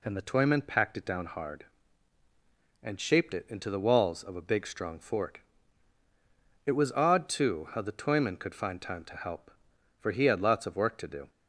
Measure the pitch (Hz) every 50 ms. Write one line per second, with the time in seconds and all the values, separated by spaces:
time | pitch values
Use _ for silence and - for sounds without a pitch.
0 | - 117 101 95 - - - 131 135 143 147 143 - - - 107 107 - - 98
1 | - - 92 90 87 82 - 87 80 73 73 71 - - _ _ _ _ _ _
2 | _ _ _ _ _ _ _ _ _ _ _ _ _ _ _ _ - 117 101 98
3 | - - 151 165 - - - 87 - - 113 98 - 110 98 98 95 113 123 120
4 | 104 87 82 - - 98 92 90 85 87 110 107 101 - - - 98 85 82 80
5 | - - 117 107 92 - - - _ _ _ _ _ _ _ _ _ _ _ _
6 | _ _ _ _ _ _ _ _ _ _ _ _ _ 143 135 139 147 127 - -
7 | 151 170 180 185 - - - - 143 120 90 78 80 - - 113 101 104 - -
8 | - 147 147 151 139 104 95 - - 95 - - 110 98 90 90 - - 92 85
9 | 82 - - - - 87 85 - _ - - _ _ _ _ _ _ _ _ _
10 | - 110 95 110 139 135 107 90 95 110 117 - - 98 82 95 104 113 - -
11 | - 78 76 71 - - _ _ _